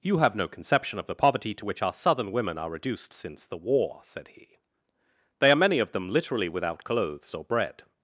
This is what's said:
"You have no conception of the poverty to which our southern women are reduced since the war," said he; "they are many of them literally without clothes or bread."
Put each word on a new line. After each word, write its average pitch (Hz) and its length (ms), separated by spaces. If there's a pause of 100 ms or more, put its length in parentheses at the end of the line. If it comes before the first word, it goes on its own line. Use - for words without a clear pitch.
"You 190 160
have 135 180
no 95 120
conception - 500
of 92 80
the 90 100
poverty 123 380
to 104 120
which 101 180
our 92 100
southern 123 400
women 101 260
are 80 120
reduced 90 420
since - 340
the 90 120
war," 107 440
said - 260
he; - 300 (800)
"they 139 120
are 143 40
many 185 220
of 107 140
them 92 180
literally 117 380
without 85 360
clothes 85 500
or 78 100
bread." 107 400 (200)